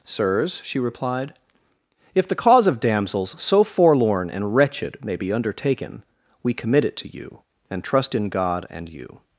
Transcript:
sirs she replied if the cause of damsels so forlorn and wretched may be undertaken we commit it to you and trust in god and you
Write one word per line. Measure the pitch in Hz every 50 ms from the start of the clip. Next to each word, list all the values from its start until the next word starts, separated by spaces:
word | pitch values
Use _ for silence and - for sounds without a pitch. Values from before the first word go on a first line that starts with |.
| _
sirs | - - - 107 95 95 104 143 185 - - -
she | - - 139
replied | 123 120 117 - 135 127 127 127 135 139 - _ _ _ _ _ _ _ _ _ _ _ _ _ _ _
if | _ 185 175
the | - 220
cause | - - 233 240 254 214
of | 190 135 110
damsels | - 117 107 104 101 95 - 101 95 - - -
so | - - 190 202
forlorn | 214 - - - 175 165 147 131 120 110 101 92 90 87
and | - 95 104 101 107
wretched | 131 143 135 - - - 76 - - -
may | 110 92
be | 90 98 92
undertaken | 104 117 113 110 98 - - 139 131 - - - - 110 - _ _ _ _ _ _ _
we | - 123 120
commit | - - 113 123 147 120
it | - - -
to | - - -
you | - - - - - _ _ _ _ _ _
and | 98 90 82
trust | - - 135 131 - -
in | 113 104 101
god | 90 98 92 90 87 90 - -
and | - 82 85 82
you | 80 71 62 - - - _ _ _